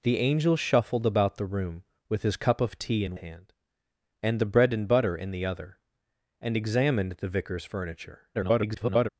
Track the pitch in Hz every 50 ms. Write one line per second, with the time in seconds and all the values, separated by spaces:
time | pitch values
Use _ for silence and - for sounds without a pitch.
0 | - 120 120 - 123 131 147 160 151 170 165 156 - - - 123 - - - 117
1 | 113 117 101 107 101 98 - - 104 92 98 98 95 87 82 85 - _ _ _
2 | _ _ 110 104 - 107 98 - - 127 120 - 123 110 - _ - - 117 107
3 | 101 92 90 90 - 82 82 85 92 _ _ _ _ _ _ _ _ _ _ _
4 | _ _ _ _ - 110 117 110 110 104 98 120 123 123 117 107 104 98 120 127
5 | 120 98 85 82 95 98 95 90 92 92 92 - 90 - - _ _ _ _ _
6 | _ _ _ _ _ _ _ _ - 117 113 113 107 107 107 123 131 147 135 107
7 | 95 92 87 _ - 92 90 98 - - 95 85 - - - 98 90 85 82 -
8 | - - - _ _ _ _ 113 98 92 113 117 104 110 110 - 104 117 95 117
9 | 123 104 _